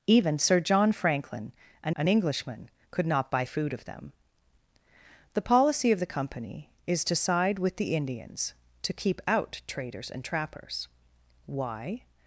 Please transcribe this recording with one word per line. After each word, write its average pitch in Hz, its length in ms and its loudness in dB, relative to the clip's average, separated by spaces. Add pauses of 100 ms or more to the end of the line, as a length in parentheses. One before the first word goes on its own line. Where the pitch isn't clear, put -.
Even 180 320 6
Sir 180 200 6
John 196 320 4
Franklin, 143 600 -2 (300)
an 156 120 -2
an 151 120 0
Englishman, 156 640 0 (220)
could 165 160 0
not 143 240 0
buy 127 140 0
food 151 280 -2
of - 120 -10
them. - 280 -14 (1200)
The 208 80 0
policy 254 500 4
of 196 80 4
the 180 60 0
company 135 640 -8 (160)
is 175 200 0
to 175 100 0
side 185 440 2
with 185 180 0
the 160 180 0
Indians, 131 580 -4 (300)
to - 100 -4
keep - 340 -2
out - 400 0
traders 123 440 -8
and 131 120 -8
trappers. - 640 -6 (580)
Why? 135 580 -6 (240)